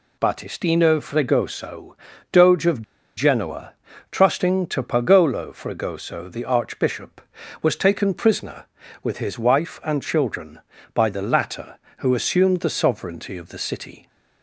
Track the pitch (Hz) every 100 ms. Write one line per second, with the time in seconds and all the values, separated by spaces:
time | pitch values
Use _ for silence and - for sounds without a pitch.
0 | _ _ 110 - 95 - 170 165 165 156
1 | - 147 131 135 98 - 90 85 - -
2 | - - _ 175 180 180 165 127 110 _
3 | _ - 143 123 82 71 - _ _ -
4 | _ - 190 - 180 185 180 - 120 123
5 | 120 190 160 98 76 - 117 87 95 80
6 | - 87 90 117 120 123 113 - 160 -
7 | 95 - _ - - - 156 - 190 -
8 | - - 113 - 78 - - _ - -
9 | 123 - 107 98 117 139 170 - 160 147
10 | - 160 123 92 78 - _ - - -
11 | 110 98 104 143 - - - - _ _
12 | 131 123 - 180 185 180 160 - 147 110
13 | 90 85 - 92 85 92 - - - -
14 | _ _ _ _